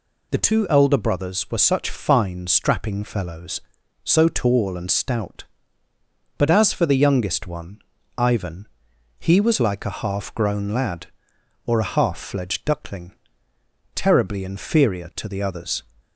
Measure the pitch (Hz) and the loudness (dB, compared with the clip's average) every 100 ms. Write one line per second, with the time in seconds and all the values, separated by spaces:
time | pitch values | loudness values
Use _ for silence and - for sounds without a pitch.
0 | _ _ _ 139 - 220 220 143 143 131 | _ _ _ -2 2 0 4 4 4 2
1 | 110 92 92 92 - 113 - 185 - - | 0 -2 -4 -6 -6 -2 0 0 -2 -4
2 | - 131 98 90 87 - - 117 110 101 | 2 2 2 -4 -4 -2 0 -2 -2 -4
3 | 104 104 90 82 87 - - _ _ _ | -4 -4 -6 -8 -10 -12 -14 _ _ _
4 | - - 160 - 127 123 98 90 90 - | -2 2 4 2 2 2 0 -4 -2 -4
5 | - 120 101 - - _ _ _ _ _ | -2 -4 -4 -12 -20 _ _ _ _ _
6 | _ _ _ _ 143 185 220 - 156 135 | _ _ _ _ 4 4 4 2 2 4
7 | 143 135 101 - - 85 85 104 _ _ | 4 4 0 -4 -6 -8 -10 -16 _ _
8 | _ - 123 120 87 82 104 _ _ _ | _ -2 2 2 -2 -8 -14 _ _ _
9 | _ _ - 180 214 220 110 101 104 - | _ _ 4 4 4 2 0 0 -6 -4
10 | 107 101 - - 104 104 101 113 120 87 | -4 -4 -6 -2 0 0 -2 -2 -2 -6
11 | - _ _ _ _ _ - 113 104 - | -12 _ _ _ _ _ 0 0 2 0
12 | 113 - - 98 90 - - 147 - 95 | 0 -2 -8 -8 -4 -4 -2 -4 -4 -10
13 | 87 _ _ _ _ _ _ _ _ - | -12 _ _ _ _ _ _ _ _ -2
14 | 196 156 95 101 95 95 - 156 127 92 | 4 4 4 -4 -6 -8 0 4 4 0
15 | 82 - 101 98 98 87 - - - _ | -8 -10 -6 -2 -4 -4 -8 -8 -10 _
16 | _ | _